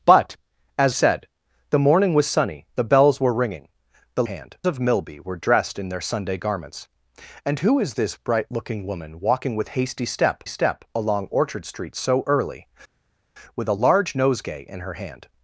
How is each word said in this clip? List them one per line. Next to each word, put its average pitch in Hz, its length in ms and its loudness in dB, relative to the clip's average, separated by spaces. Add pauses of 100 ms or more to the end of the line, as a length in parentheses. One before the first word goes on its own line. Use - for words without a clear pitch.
But, 180 280 6 (440)
as 139 160 2
said, 113 380 0 (420)
the 147 80 2
morning 160 380 4
was 147 120 4
sunny, 95 380 -2 (100)
the 123 80 -2
bells 135 380 4
were 127 140 2
ringing, 101 340 -4 (460)
the 123 80 0
hand 90 400 -10
of 165 140 -2
Milby 98 420 -2
were 90 160 -8
dressed 110 440 0
in 95 80 -8
their 90 120 -6
Sunday 98 380 -4
garments. 90 500 -8 (560)
And 143 140 -2
who 262 220 2
is 165 160 -4
this 110 200 -2
bright 113 360 -2
looking 110 340 -6
woman 82 340 -8
walking 117 360 0
with 107 140 -2
hasty 127 360 -4
step - 400 -2
step - 480 -2
along 104 380 -2
Orchard 123 340 -2
Street - 300 -10
so 131 320 0
early, 87 400 -2 (880)
with 113 140 -4
a 104 80 0
large 156 400 2
nosegay 117 540 -2
in 92 100 -10
her 90 140 -8
hand? 82 340 -14 (160)